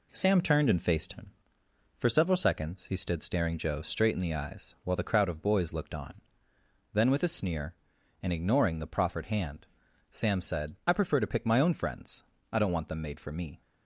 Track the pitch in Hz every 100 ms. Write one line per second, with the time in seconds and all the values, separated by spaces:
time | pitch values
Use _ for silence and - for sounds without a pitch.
0 | _ - 190 190 - 147 147 90 - 80
1 | - - - _ _ _ _ _ _ _
2 | 117 156 170 185 95 80 78 92 - 92
3 | - 85 - 85 82 82 80 73 - -
4 | 113 78 87 78 73 - - - - 90
5 | 85 110 92 80 101 104 82 80 - 78
6 | 69 - _ _ _ _ _ _ _ 104
7 | 120 139 175 - 92 80 73 - _ _
8 | _ _ 92 85 90 131 104 82 78 -
9 | 87 85 78 107 82 73 - _ _ _
10 | _ - 110 95 - 80 76 - - 180
11 | 190 135 110 120 113 117 170 - 78 60
12 | - - _ _ _ 113 104 85 80 80
13 | 76 71 - 80 80 - _ _